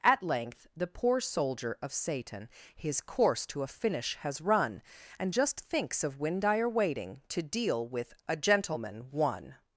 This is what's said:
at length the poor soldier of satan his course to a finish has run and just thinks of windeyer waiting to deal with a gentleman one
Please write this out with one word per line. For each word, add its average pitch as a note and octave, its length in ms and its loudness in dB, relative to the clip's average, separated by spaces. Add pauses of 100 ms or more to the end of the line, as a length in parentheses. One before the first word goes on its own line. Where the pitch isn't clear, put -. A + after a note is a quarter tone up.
at C4 180 8
length B2 540 -2
the E3+ 120 -2
poor B3 320 2
soldier C3 640 -2
of C#3 120 -6
satan A#2 560 -4 (260)
his - 260 -2
course - 460 2
to C#3 160 -4
a C3 40 -4
finish - 500 -2
has C#3+ 240 -4
run D#3 400 2 (380)
and F#3 140 0
just B3+ 280 0
thinks - 440 -2
of C#3 140 -4
windeyer G3+ 500 2
waiting C#3 640 0
to F3 120 -2
deal D3+ 440 0
with A#2+ 280 -4 (120)
a D#3+ 100 -2
gentleman C3 760 -2
one C3 460 -2 (200)